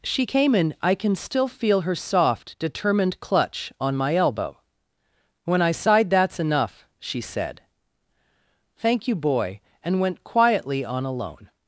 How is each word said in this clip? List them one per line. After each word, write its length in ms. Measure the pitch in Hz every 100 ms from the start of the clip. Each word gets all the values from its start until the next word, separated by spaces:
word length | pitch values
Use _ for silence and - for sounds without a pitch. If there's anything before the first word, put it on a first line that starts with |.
She 220 | - -
came 320 | 254 269 285
in. 200 | 220 160 -
I 140 | 180
can 200 | 196 214
still 340 | 190 - 262 262
feel 320 | - 220 196
her 140 | 170
soft 600 | 175 - 190 147 117 - -
determined 600 | 160 - 208 202 185 -
clutch 520 | - 180 98 - - _
on 160 | 135 135
my 180 | 135
elbow. 440 | 170 165 107 82 69 _ _ _ _ _ _ _ _
When 160 | - 180
I 100 | 170
sighed, 400 | 165 214 214 196
"That's 280 | 190 185 -
enough," 460 | 156 151 110 - _ _
she 220 | - 123
said, 400 | - 110 80 - _ _ _ _ _ _ _ _ _ _ _ _
"Thank 300 | 226 240 -
you, 80 |
Boy," 460 | 190 147 131 95 98 _ _
and 160 | 175 185
went 220 | 185 165
quietly 640 | - 233 233 220 135 139
on 200 | 113 127
alone. 440 | 135 127 95 73 - _